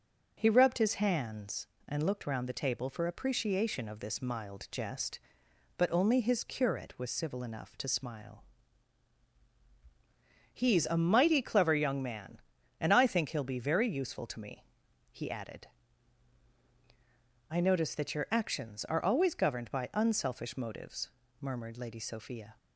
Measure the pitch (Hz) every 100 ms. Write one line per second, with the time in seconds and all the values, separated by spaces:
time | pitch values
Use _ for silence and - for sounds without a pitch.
0 | _ _ _ - 220 214 262 - 220 -
1 | 202 165 113 107 101 - - _ - 147
2 | 160 208 - 135 127 - 139 117 131 -
3 | 170 - 262 254 214 190 220 - 110 107
4 | 110 - 127 117 104 98 - - 107 131
5 | - - _ _ _ _ _ - 180 180
6 | 202 254 214 240 - - 240 120 - -
7 | 123 - 156 127 123 110 110 - 135 -
8 | 127 110 107 104 - _ _ _ _ _
9 | _ _ _ _ _ _ _ - - _
10 | _ _ _ _ _ - 254 190 143 165
11 | 165 220 320 302 - 214 160 151 147 139
12 | 131 110 95 - _ _ _ _ 160 214
13 | 262 180 156 151 127 127 120 175 240 139
14 | 131 - 113 - 104 - _ _ _ _
15 | _ - 156 110 101 - - _ _ _
16 | _ _ _ _ _ _ _ _ _ -
17 | _ _ _ _ _ 170 175 185 156 -
18 | 147 147 - 226 214 - 113 104 - 160
19 | - 262 359 - 165 123 120 135 127 202
20 | 226 214 135 - 120 - 117 90 90 -
21 | - _ _ _ 139 123 113 117 120 110
22 | - 113 - 120 107 - _